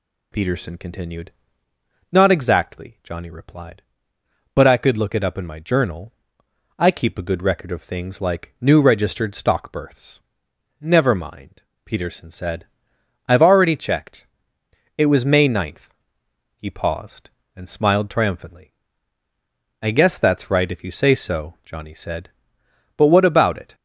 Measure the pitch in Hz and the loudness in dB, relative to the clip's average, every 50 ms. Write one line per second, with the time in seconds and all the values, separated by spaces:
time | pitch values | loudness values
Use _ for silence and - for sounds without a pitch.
0 | _ _ _ _ _ _ - 107 98 90 90 87 - 90 87 85 - 87 87 95 | _ _ _ _ _ _ -6 -4 -2 -2 -4 -6 -8 -14 -14 -12 -12 -12 -10 -10
1 | 87 85 85 85 85 - _ _ _ _ _ _ _ _ _ _ _ _ _ _ | -10 -10 -10 -12 -12 -16 _ _ _ _ _ _ _ _ _ _ _ _ _ _
2 | _ _ - 185 190 190 190 156 127 113 104 90 82 _ - - 82 - _ _ | _ _ 2 4 4 4 2 0 2 2 2 2 0 _ -12 -18 -18 -18 _ _
3 | _ - 85 85 85 85 82 82 - - - 87 85 85 87 _ _ _ _ _ | _ -12 -10 -10 -10 -12 -14 -16 -18 -16 -16 -16 -16 -16 -18 _ _ _ _ _
4 | _ _ _ _ _ _ _ _ _ _ _ 139 135 131 127 120 - 139 120 107 | _ _ _ _ _ _ _ _ _ _ _ 4 4 4 4 4 2 -2 0 0
5 | 107 98 - 107 98 92 - - 92 82 76 80 82 - 123 135 131 92 76 80 | -4 -2 -2 -2 -4 -4 -6 -6 -10 -10 -12 -14 -6 -2 0 0 0 -2 -4 -10
6 | 92 117 _ _ _ _ _ _ _ _ _ _ _ _ _ - 170 185 185 - | -14 -16 _ _ _ _ _ _ _ _ _ _ _ _ _ 2 2 2 2 2
7 | - 110 - - 90 95 95 87 90 95 90 - - 87 90 82 - - 92 90 | -4 -4 -2 -4 -4 -4 -4 0 0 -2 -2 -2 -6 -10 -10 -10 -8 -8 -8 -8
8 | 87 92 92 - 95 90 87 - - _ _ _ 123 131 151 156 139 135 117 101 | -8 -8 -8 -6 -4 -4 -4 -4 -8 _ _ _ 2 4 4 6 6 2 0 0
9 | 104 98 - - 113 104 98 - - 117 92 80 - - - - 76 - - _ | -2 -4 -4 -6 -6 -6 -6 -4 -2 -2 -2 -2 -6 -10 -12 -12 -14 -14 -20 _
10 | - - - _ _ _ _ _ _ _ _ _ _ _ _ _ 147 160 175 165 | -20 -20 -20 _ _ _ _ _ _ _ _ _ _ _ _ _ -2 2 2 4
11 | 139 131 107 92 78 73 - - - - _ _ _ _ _ _ _ - 110 95 | 4 4 0 0 -4 -10 -14 -18 -20 -20 _ _ _ _ _ _ _ -6 -6 -4
12 | 87 85 - - - 85 - - 90 85 82 78 - _ _ _ _ _ _ _ | -4 -6 -8 -12 -18 -20 -12 -8 -6 -6 -6 -6 -12 _ _ _ _ _ _ _
13 | _ _ _ _ _ - 123 123 156 180 196 190 185 165 156 143 - - 92 73 | _ _ _ _ _ 0 4 6 6 6 6 6 4 2 0 -4 -4 -4 -4 -4
14 | - - - - _ _ _ _ _ _ _ _ _ _ _ _ _ _ _ - | -6 -14 -20 -20 _ _ _ _ _ _ _ _ _ _ _ _ _ _ _ 0
15 | 151 147 147 131 120 139 143 147 147 135 117 101 85 78 76 - _ _ _ _ | 2 2 2 2 2 2 2 4 4 2 0 -2 -4 -4 -10 -18 _ _ _ _
16 | _ _ _ _ _ _ _ _ _ _ _ _ - 101 - - - 85 78 78 | _ _ _ _ _ _ _ _ _ _ _ _ -10 -10 -8 -4 -2 -2 -2 -4
17 | - - - - _ - _ _ _ _ _ 92 90 - - - 107 101 98 104 | -10 -16 -20 -20 _ -20 _ _ _ _ _ -18 -16 -16 -8 -2 0 0 2 0
18 | 107 101 - 117 110 104 90 - - 78 82 78 - _ _ _ _ _ _ _ | -2 -2 -2 -2 -2 -2 -2 -6 -12 -20 -20 -20 -20 _ _ _ _ _ _ _
19 | _ _ _ _ _ _ _ _ _ _ _ _ _ _ _ _ 110 110 107 131 | _ _ _ _ _ _ _ _ _ _ _ _ _ _ _ _ -6 -2 2 4
20 | 170 185 - - - 95 92 - - - 98 90 92 87 90 _ - 92 - - | 2 2 2 2 2 2 2 0 -2 -2 0 0 0 -2 -6 _ -10 -12 -6 0
21 | - 139 131 - - - 87 78 76 85 - _ _ - - 80 78 78 78 - | 2 2 2 2 0 -4 -4 -4 -6 -10 -14 _ _ -14 -14 -14 -14 -14 -18 -14
22 | - 90 82 87 92 - _ _ _ _ _ _ _ _ _ _ _ _ _ - | -12 -10 -10 -10 -12 -16 _ _ _ _ _ _ _ _ _ _ _ _ _ 2
23 | 151 151 165 185 185 180 151 165 127 90 82 - - _ _ _ | 4 6 6 6 4 4 4 4 2 2 0 -6 -14 _ _ _